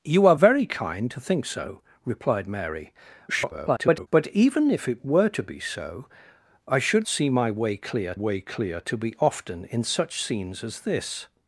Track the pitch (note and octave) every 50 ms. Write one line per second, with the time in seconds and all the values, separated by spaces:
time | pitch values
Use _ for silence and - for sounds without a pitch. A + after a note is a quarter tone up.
0 | _ D#3 D#3 F#3+ G3 F#3 E3 C#3 F3+ A3 C4 C#4+ A#3 - - - A2+ D#2+ E2 F#2+
1 | A2+ B2 - C3 - - F#3+ D#3 - - - - D2+ - F#2+ - _ _ _ _
2 | _ A#2+ G#2+ _ - C#3 A#2 G2+ F#2 F#2 G#2 G2+ F2+ D#2+ D#2 D#2+ D2+ - _ _
3 | - - - - - - - - - - - - - - C3 A2+ - - D#3+ -
4 | - _ - D#3+ D#3 - - G3+ A#3 C#4 - D#4 D4+ C#4+ A3 - - - - -
5 | - C3+ D3 F3 G#3 G#3 - - G2 F2 C#2+ D2 - - - - D#2+ D2 F2 G#2
6 | C3+ _ - - - - _ _ _ _ _ _ _ - C3 C3+ - - - A3
7 | A3 - - - D3+ C#3 B2+ B2 B2 A2+ G#2 G#2+ A#2 A2 G2+ - - - - A#2+
8 | F#2+ F2 F2+ F#2+ G#2 G#2+ G2+ G2 - - - - A2+ F2+ E2 E2+ - - B2 A2
9 | A2 A2+ - - D#3 D3 - - - - F2+ E2+ - - - A#2 A2+ - - -
10 | - - - - - - B2 G#2 F#2 F#2 F#2 - - A2+ - - - A3+ F3 A#2+
11 | - - - - - _ _ _ _